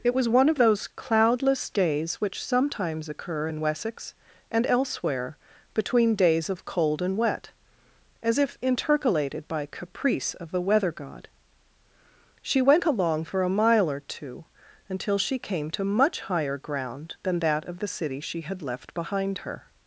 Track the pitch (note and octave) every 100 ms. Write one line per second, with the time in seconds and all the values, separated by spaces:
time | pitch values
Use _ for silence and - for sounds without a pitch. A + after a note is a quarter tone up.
0 | A#3+ B3 A#3 A#3+ C#4 C#4+ A#3 G#3 - -
1 | - A3 A3+ A#3+ C4+ C4+ - - F3 D3
2 | E3 - G3+ - - B3 C#4+ - F3 D#3+
3 | D#3 D3 - D#3 D#3 D#3 D#3 D3+ A3 -
4 | - _ _ - _ A3+ A#3 B3 C4+ -
5 | E3 C3 B2+ - _ - _ - - B3
6 | A#3 G3+ F3+ D#3+ D#3+ F#3 - - D#3 D3+
7 | F3+ F#3+ A3+ C3+ - _ _ _ _ _
8 | _ _ A3+ A#3 C#4 - C4 B3+ - D4
9 | C#4 E3 C#3+ C#3+ - D#3 D3 - F3 -
10 | C#4 D#3+ - - D#3+ F#3 F3+ G#3 F#3+ -
11 | C#3 C3 - _ _ _ _ _ _ _
12 | _ _ _ _ - C4+ B3+ E4 E4+ A#3
13 | E3+ D#3 D#3+ F#3+ F#3 G3 A3+ A3+ E3 C#3
14 | - - C#3 C3 D#3+ _ - - _ F#3+
15 | - G3+ - C4 - F3 D3+ - G3 G#3
16 | D4+ - - F3 C#3+ C#3 - C#3+ C3 C3
17 | E3 - G3 F3 E3 D3+ - F3 G#3 -
18 | D#3 C3+ - E3+ D3+ F#3+ C#3+ B2 - -
19 | E3 G3 G3 F#3+ - E2+ - _